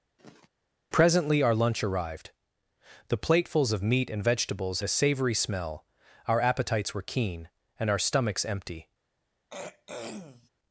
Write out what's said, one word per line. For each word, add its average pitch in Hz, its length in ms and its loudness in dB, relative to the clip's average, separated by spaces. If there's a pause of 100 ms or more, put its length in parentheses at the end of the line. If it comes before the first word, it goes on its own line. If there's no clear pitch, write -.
(920)
Presently 151 480 4
our 120 140 4
lunch 113 280 2
arrived. 87 480 -4 (760)
The 117 80 0
platefuls 156 560 2
of 95 100 -2
meat 123 280 2
and 104 120 -4
vegetables 98 600 0
a 101 40 -4
savory 131 460 0
smell, 87 520 -4 (400)
our 117 140 2
appetites 120 540 0
were 101 80 -4
keen, 90 480 -4 (280)
and 110 120 0
our 101 100 2
stomachs 120 460 0
empty. 95 440 -6 (1800)